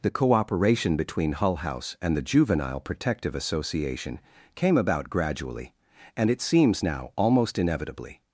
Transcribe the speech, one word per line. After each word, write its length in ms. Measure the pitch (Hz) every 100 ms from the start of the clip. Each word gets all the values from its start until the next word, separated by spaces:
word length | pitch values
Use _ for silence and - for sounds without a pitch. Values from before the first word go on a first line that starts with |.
The 100 | -
cooperation 840 | - 131 113 107 90 101 117 - 78
between 360 | 78 - 78
Hull 240 | 69 98 85
House 380 | 85 62 - -
and 160 | 87 76
the 60 |
Juvenile 560 | 65 139 131 80 67 67
Protective 560 | - - 127 110 80
Association 840 | 69 - 80 76 80 71 64 65 62 _ - -
came 220 | - 185 156
about 320 | 90 76 65
gradually, 640 | 92 78 67 65 58 64 _ _ _ - -
and 120 | 110
it 120 | 120
seems 420 | - 165 139 95
now 300 | 87 69 64 -
almost 400 | 107 127 117 -
inevitably. 640 | 87 80 - - 62 - _